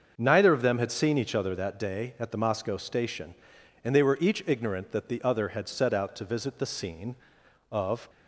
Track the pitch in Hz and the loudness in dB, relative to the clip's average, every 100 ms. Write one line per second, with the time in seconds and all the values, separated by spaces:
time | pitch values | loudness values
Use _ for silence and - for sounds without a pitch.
0 | _ - 120 170 202 143 123 120 120 - | _ -2 4 8 8 6 4 2 -2 0
1 | 156 147 110 110 95 92 98 - 101 95 | 2 2 0 -2 -2 -2 -4 -4 -6 -4
2 | 120 - 117 107 113 110 - 95 - 127 | -6 -8 -8 -2 0 0 -4 -6 -4 -4
3 | 117 - 80 87 - - - _ 117 139 | -4 -6 -14 -16 -20 -20 -20 _ 2 4
4 | 139 139 175 214 - 127 113 92 98 107 | 4 4 0 0 -2 -2 0 -4 -4 -6
5 | - 120 127 110 101 110 95 - 127 104 | -4 -2 0 0 -2 -4 -8 -2 0 2
6 | 98 - 95 117 139 - 135 - 95 82 | -2 -8 -6 -4 -6 -6 -8 -6 -10 -8
7 | 110 123 _ _ _ _ _ 110 95 113 | -12 -12 _ _ _ _ _ -4 -2 -4
8 | - _ | -8 _